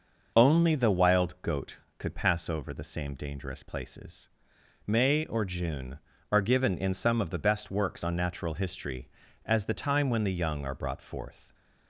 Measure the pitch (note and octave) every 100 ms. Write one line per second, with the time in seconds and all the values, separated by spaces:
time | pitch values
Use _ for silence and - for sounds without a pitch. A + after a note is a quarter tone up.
0 | _ _ _ A2+ C3 E3 E3 D3+ A#2 F2+
1 | F2+ F#2 F2+ - - C#2+ - - _ _
2 | - - G2 F2 - D#2 D#2 D#2 - -
3 | C#2+ C#2 C#2+ C#2+ C#2 C2 - C#2+ B1+ -
4 | - - - _ _ _ _ _ - A2
5 | C3 D3+ D#3 A2 G2 F2+ E2+ D2 C2 C2+
6 | _ _ _ G#2 G2 B2+ B2+ F2+ F#2+ F#2
7 | A#2 A#2 F2+ E2+ G#2 G#2 - G2+ G2 -
8 | E2+ F2 F2+ - E2+ D#2 F#2+ - D2+ B1+
9 | - _ - _ - A2 G2+ G#2+ D3 C#3+
10 | C#3 A#2 G#2 F2 E2 D2 C#2 C#2 C2+ C2+
11 | - C#2 A#1 - - _ _ _